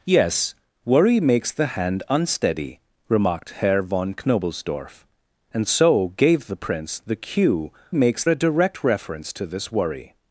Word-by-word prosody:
"Yes, - - +3 0.3
worry 185 - +5
makes 120 - +2
the 155 0 -1
hand 95 -6 -3
unsteady," 80 - -1 0.3
remarked 95 -7 0
Herr 100 -1 +1
von 95 0 -3
Knobelsdorff, 100 -9 -4 0.5
and 110 -3 -2
so 130 - +4
gave 155 -1 +4
the 95 - -6
Prince 80 -2 -6
the 110 0 -5
cue 105 - 0 0.2
makes 125 -7 +2
a 165 - +5
direct 165 +5 +1
reference 80 -6 -2
to 100 - -6
this 95 +2 -7
worry. - - -4
105 Hz, 140 wpm, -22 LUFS, 90-145 Hz, 0.5 s, worry